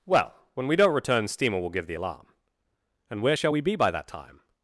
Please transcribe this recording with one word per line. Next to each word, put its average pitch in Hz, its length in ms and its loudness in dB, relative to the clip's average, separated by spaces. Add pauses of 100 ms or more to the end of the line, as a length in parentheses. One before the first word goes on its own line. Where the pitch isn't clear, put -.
"Well, 170 280 2 (200)
when 131 140 -4
we 151 80 2
don't 190 180 6
return, 120 340 2
steamer 104 320 0
will 87 100 -4
give 87 180 -4
the 82 80 -6
alarm." 82 340 -6 (800)
"And 107 140 -6
where 147 140 2
shall 151 180 -2
we 151 100 0
be 196 160 -2
by 107 140 2
that 80 160 -6
time?" 69 340 -18 (240)